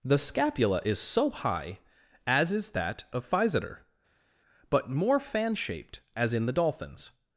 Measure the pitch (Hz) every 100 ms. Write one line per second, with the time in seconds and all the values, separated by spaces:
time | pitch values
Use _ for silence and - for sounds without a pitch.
0 | 131 143 - - 302 294 107 92 107 101
1 | - - 285 - 123 85 73 95 _ _
2 | _ _ - 135 170 208 202 - 85 -
3 | - 123 - 180 226 135 87 - _ _
4 | _ _ _ _ _ _ _ 139 - 135
5 | 208 277 277 214 226 214 - 85 - -
6 | _ - 117 113 113 143 165 - 71 67
7 | - _ _